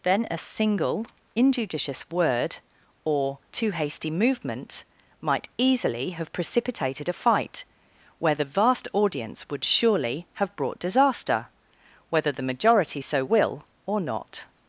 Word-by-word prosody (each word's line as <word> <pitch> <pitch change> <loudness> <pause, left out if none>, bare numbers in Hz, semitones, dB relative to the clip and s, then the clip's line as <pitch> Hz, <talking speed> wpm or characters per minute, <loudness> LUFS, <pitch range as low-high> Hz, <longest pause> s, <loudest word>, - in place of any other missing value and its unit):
Then 200 +5 +2
a 165 - -2
single 215 +4 0 0.3
injudicious 220 - +1
word 165 -8 +1 0.5
or 140 -3 0
too 225 -3 0
hasty 155 -2 -2
movement 240 +10 -1 0.4
might - - -1
easily 240 - +2
have 165 -2 -8
precipitated 175 - -2
a - - +1
fight, 240 - +1 0.5
where 155 -3 +3
the 150 0 -1
vast 215 - +2
audience 185 - -1
would 145 - -4
surely 175 - +3
have 200 -2 -2
brought - - -3
disaster, 260 +9 +2 0.6
whether 155 -3 +2
the 135 - -8
majority 145 - +3
so 135 -1 0
will 150 -2 +2 0.2
or 205 +1 0
not. 165 - -6
175 Hz, 125 wpm, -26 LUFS, 145-225 Hz, 0.6 s, where